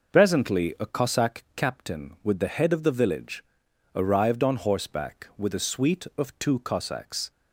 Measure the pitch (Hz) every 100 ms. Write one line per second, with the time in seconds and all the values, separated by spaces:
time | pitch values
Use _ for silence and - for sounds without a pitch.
0 | _ 170 202 165 117 92 85 - 107 -
1 | 123 - 117 - _ - 139 - - 80
2 | 71 80 104 95 87 - 165 165 156 123
3 | 117 71 58 - _ _ _ _ _ 95
4 | 95 98 110 120 135 135 107 95 - 80
5 | 67 - - - 101 92 - - 139 185
6 | - - 135 _ - 127 - 95 - 62
7 | - - - _ _